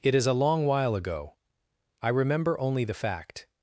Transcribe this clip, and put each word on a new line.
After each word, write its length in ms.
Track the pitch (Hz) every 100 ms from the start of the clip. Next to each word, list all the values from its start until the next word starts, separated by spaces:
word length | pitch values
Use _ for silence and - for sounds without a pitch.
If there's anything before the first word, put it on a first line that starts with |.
It 120 | 139
is 100 | 131
a 80 | 123
long 320 | 127 143 160
while 300 | 147 139 131
ago. 400 | 104 90 80 73 _ _ _ _ _ _ _
I 80 | 113
remember 500 | 131 135 151 165 165
only 260 | 131 131
the 100 | 110
fact. 560 | 95 110 87 80 - - _